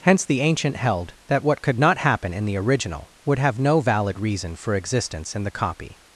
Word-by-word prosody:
Hence 185 0 +5
the 140 -4 +1
ancient 150 -2 +1
held 90 -10 -2
that - - +1
what - - +2
could - - 0
not - - +5
happen 95 -3 +1
in 105 +4 -4
the 100 -1 -2
original 100 - -1
would 140 -3 +1
have 140 -1 +1
no 145 +4 +4
valid 105 -7 0
reason 100 -5 -4
for 110 - -4
existence 95 -4 -3
in 105 - -4
the 100 - -5
copy. - - -6
110 Hz, 215 wpm, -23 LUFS, 95-140 Hz, -, Hence